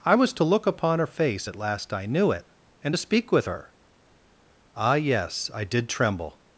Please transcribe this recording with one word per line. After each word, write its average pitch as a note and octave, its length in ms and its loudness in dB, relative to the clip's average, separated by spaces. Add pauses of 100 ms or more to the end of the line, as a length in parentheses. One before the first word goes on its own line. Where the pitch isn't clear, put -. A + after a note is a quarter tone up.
I F3+ 120 4
was C4 180 4
to - 100 0
look G3 220 2
upon E3+ 320 0
her D#3+ 100 0
face A#2+ 420 -2
at F2+ 100 -10
last G#2 360 -4
I G2 120 -6
knew D#3 260 2
it E2+ 160 -4 (340)
and D3 120 -2
to F3 60 -2
speak - 340 0
with D#3 140 4
her. F2 300 -8 (1000)
Ah, A#2 200 2
yes, C3 580 -2
I G#2+ 100 -6
did A#2+ 240 -2
tremble! F#2 540 -2 (160)